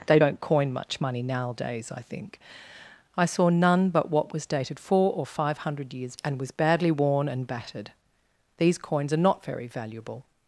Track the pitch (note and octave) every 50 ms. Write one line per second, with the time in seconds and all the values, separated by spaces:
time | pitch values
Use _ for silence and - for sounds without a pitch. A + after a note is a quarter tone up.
0 | - - D#3 D#3 D3+ C#3+ - - - - E3 D3 C#3 C#3 B2+ - - _ - -
1 | C#3+ C3 B2 A#2+ B2 B2+ C3 B2+ B2 B2 A#2+ - C3+ B2+ A#2+ A#2 A#2 - - B2+
2 | A#2+ _ - - - G3 - _ - - - - - - - - - - - _
3 | _ _ _ - F3 E3+ - - F3+ F3 F3 E3+ F3+ F3+ F3 F3+ F#3+ F#3+ E3+ E3
4 | - - D#3 D3+ - - - D#3 - _ D#3 C#3 C3 - D3 - - - G3 F#3+
5 | F#3+ G3 - F#3 C#3 - - - D3+ D3 D3+ - - D#3+ D3 C#3+ C#3 B2+ C3+ B2+
6 | B2+ B2 - - - D3+ C#3 B2+ C3+ C3 - - D#3+ D#3 E3+ E3 F3 E3+ D#3 C#3+
7 | C#3+ C#3+ C#3 C#3+ C#3+ C#3+ B2+ B2+ B2+ A#2+ B2+ A#2 - - - A2 G#2 - _ _
8 | _ _ _ _ _ _ _ _ _ _ _ _ E3+ E3+ E3+ - - - D#3+ C#3+
9 | C#3+ C#3 D#3 D#3 F3 G3 F#3+ - - - C#3 - A#2+ A#2+ - C3 A2+ A2 A2+ A2+
10 | A2 - A2+ B2 - _ _ _ _